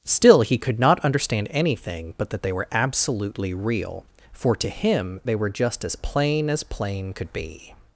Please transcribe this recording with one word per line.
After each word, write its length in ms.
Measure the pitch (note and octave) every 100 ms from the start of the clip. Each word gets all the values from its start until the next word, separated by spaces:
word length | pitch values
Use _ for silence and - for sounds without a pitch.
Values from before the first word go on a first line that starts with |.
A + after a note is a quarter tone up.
Still 360 | - - A#3 E3
he 160 | C3 B2+
could 220 | - A2+
not 200 | C3 F3
understand 460 | C#3+ C3+ - A2 G#2
anything 600 | C#3+ E3+ A#2 - E2+ E2 -
but 120 | G#2+
that 100 | G#2+
they 100 | F#2+
were 160 | F#2 -
absolutely 800 | A2 C3+ C3 - A2 G2+ - F#2+
real, 520 | F#2 G#2+ A2+ F2 F2 - _ -
for 240 | - D#3
to 140 | D#3 A2+
him 500 | - G#3+ E3+ F#2 F#2
they 120 | -
were 140 | A2 G#2
just 360 | - A#2+ -
as 100 | F2
plain 540 | - - C#3+ D3 D3+ D3+
as 140 | D3+
plain 500 | - - G2+ G2 F#2+
could 180 | G2 -
be. 440 | - D#2+ - - - -